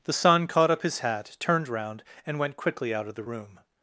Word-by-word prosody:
The - - 0
son 170 -1 +6
caught 160 0 +4
up 165 - +1
his 170 -3 -1
hat, 110 -4 -4
turned 165 -3 +1
round, 110 -2 -7 0.2
and 150 -1 -5
went 145 -1 -3
quickly 115 - -3
out 105 -1 -4
of 110 - -10
the 115 0 -11
room. 105 -5 -11
120 Hz, 235 wpm, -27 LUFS, 110-160 Hz, 0.2 s, son